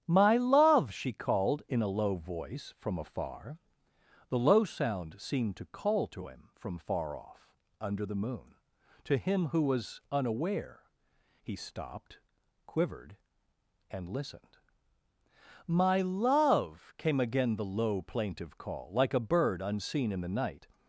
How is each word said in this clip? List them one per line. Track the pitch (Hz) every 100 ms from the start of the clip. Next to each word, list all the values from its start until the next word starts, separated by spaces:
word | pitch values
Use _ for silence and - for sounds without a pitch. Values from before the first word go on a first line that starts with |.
| -
"My | 175 202
love!" | 240 247 277 311 294 127
she | - 135
called, | - - 104 98 147 -
in | 123
a | 107
low | 98 104
voice, | 95 82 85 73 127 -
from | _ - 87
afar. | 76 - 71 65 107 160 _ _ _ _ _ - _
The | 127
low | 127 214
sound | 214 - 135 95 82 -
seemed | - 139 110 92
to |
call | - - 208 214 113
to | - 90
him | 65 -
from | _ - 87
far | - 92 78
off, | 67 53 - _ _ _ _
under | 107 101 101
the |
moon, | 101 110 110 64 - _ _ _ -
to | - 135
him | - 190 160
who | 165
was | 143 131 110 - _
unaware. | 143 127 110 175 185 67 - _ _ _ _ _ _
He | - 98
stopped, | - - 67 - _ - _ _ _ _ -
quivered, | 156 165 71 65 101 _ _ _ _ _ _ _
and | 95 87
listened. | 120 147 - _ _ _ _ _ _ _ _ _ _ - - -
"My | 170 185 190
love," | 185 185 240 294 302 175 87 82 - -
came | 160 139
again | 120 131 123 107
the | 98
low, | 98 113 98
plaintive | 87 120 107 85 82 -
call, | - 76 62
like | 101 131
a | 127
bird | 110 175 131 90
unseen | 95 104 - 151 120
in | 95
the | 87
night. | 104 120 71 - _